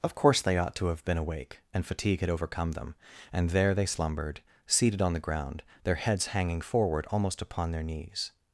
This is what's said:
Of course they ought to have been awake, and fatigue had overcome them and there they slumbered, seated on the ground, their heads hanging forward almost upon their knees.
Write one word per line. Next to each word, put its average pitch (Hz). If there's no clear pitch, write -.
Of 95
course 143
they 92
ought 87
to 92
have 85
been 87
awake, 78
and 90
fatigue -
had 90
overcome 82
them -
and 87
there 95
they 98
slumbered, 78
seated 107
on 90
the 82
ground, 76
their 92
heads 98
hanging 85
forward 85
almost 101
upon 82
their 80
knees. 80